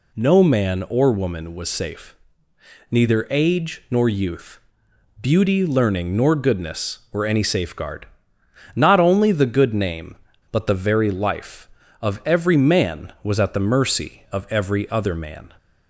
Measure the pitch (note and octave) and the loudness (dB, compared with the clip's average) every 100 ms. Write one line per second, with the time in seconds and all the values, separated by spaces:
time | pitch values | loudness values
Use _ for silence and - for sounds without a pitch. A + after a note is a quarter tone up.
0 | _ - A#2+ F#3 F3+ A2+ F#2+ F#2 F#2+ A#2+ | _ -2 4 6 6 4 0 -2 -2 2
1 | C#3 G#2 F2+ E2+ E2 E2+ F2 - E2 - | 2 2 -4 -6 -10 -8 -8 -6 -6 -8
2 | - _ _ _ _ _ - - _ A#2+ | -20 _ _ _ _ _ -20 -20 _ 0
3 | A#2 A2+ - C#3+ D#3+ F3+ E3 - _ A#2+ | 2 2 0 0 0 0 -4 -12 _ 0
4 | A#2+ G2+ F#2+ E2 - - _ _ _ _ | 0 0 -4 -6 -16 -20 _ _ _ _
5 | _ - B2+ E3+ G3 F#3+ F3+ C3 A#2 F#2+ | _ -8 0 2 2 0 0 2 2 0
6 | F2 G2 C#3 D#3 C3 G2+ E2 - - - | -2 0 0 2 0 -2 -4 -8 -10 -12
7 | _ G#2 G#2+ G#2+ G2+ G2+ E2+ - D2+ D2 | _ -6 -2 0 0 -4 -6 -8 -10 -10
8 | - _ _ _ _ - - - D#3+ F#3+ | -16 _ _ _ _ -20 -10 0 4 6
9 | F3 F#3+ G#3+ D#3+ C3 C3 C3 G#2+ F#2+ E2 | 4 4 2 2 2 2 2 2 -2 -6
10 | D#2+ - _ _ _ A2 - F#2+ G2 A2 | -12 -20 _ _ _ -4 -2 -2 0 2
11 | G#2+ F#2 G2+ E2 - - - - _ _ | 0 0 -4 -4 -10 -20 -20 -20 _ _
12 | G#2+ G2 - E3+ E3+ D#3 C3+ F3+ G2 D2+ | -6 -4 -2 0 4 4 4 4 2 -4
13 | D#2+ - G#2 G2+ G2 G2+ G2 B2+ C3+ - | -14 -10 -4 0 0 0 0 2 2 -2
14 | - - _ G2 - A2 F#2+ G2+ G2+ A2+ | -4 -12 _ -8 -4 -4 -2 -4 -2 -4
15 | G2 E2 D#2 D#2 - _ _ _ | -2 -4 -8 -14 -20 _ _ _